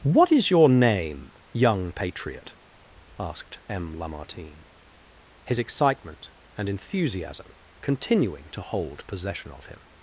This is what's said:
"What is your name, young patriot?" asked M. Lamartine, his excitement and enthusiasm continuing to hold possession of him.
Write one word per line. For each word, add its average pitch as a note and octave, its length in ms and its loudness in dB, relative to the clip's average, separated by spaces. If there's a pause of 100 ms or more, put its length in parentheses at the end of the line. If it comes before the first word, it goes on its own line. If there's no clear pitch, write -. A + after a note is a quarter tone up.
"What A#3+ 280 6
is D4 180 6
your E3 180 8
name, F#2+ 640 2 (200)
young G#2 400 2
patriot?" - 600 -8 (640)
asked - 400 -10 (100)
M. F2 240 -6
Lamartine, D#2 760 -12 (760)
his A#2 160 0
excitement A#2+ 720 -2 (260)
and G2+ 120 -4
enthusiasm G2 880 -4 (260)
continuing A2+ 720 -2
to G#2 80 -8
hold D#2+ 460 -6
possession F#2+ 440 -8
of C2+ 140 -16
him. - 160 -18 (220)